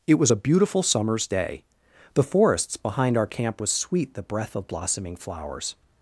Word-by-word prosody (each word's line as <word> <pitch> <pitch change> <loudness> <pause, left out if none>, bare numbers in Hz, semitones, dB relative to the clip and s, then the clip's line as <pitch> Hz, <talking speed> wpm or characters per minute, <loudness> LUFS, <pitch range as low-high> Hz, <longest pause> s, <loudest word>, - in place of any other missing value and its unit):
It 155 - +8
was 150 -5 +5
a 120 - +6
beautiful 185 - +3
summer's 110 - +2
day. 95 -2 -3 0.5
The - - +4
forests - - +3
behind 125 -3 0
our 105 -2 +2
camp 115 -3 -5
was 105 -2 +1
sweet 160 -7 -1
the 100 - -9
breath 110 +2 -6
of 100 -1 -6
blossoming 90 -1 -3
flowers. 85 -5 -8
110 Hz, 180 wpm, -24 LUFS, 100-140 Hz, 0.5 s, It